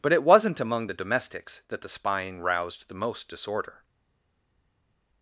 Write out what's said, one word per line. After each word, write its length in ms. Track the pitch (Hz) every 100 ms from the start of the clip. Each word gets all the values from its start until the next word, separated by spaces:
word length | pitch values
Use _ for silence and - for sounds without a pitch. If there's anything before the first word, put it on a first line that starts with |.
But 120 | 147
it 100 | 165
wasn't 360 | 143 208 220 160
among 280 | 117 117 110
the 80 |
domestics 680 | 92 95 123 - 87 - - _
that 140 | 107
the 80 | 98
spying 500 | - 101 98 92 92
roused 480 | 87 87 87 - -
the 60 |
most 360 | 92 110 - -
disorder. 540 | 82 - 104 - - _ _ _ _ _ _ _ _ _ _ _ _ _ _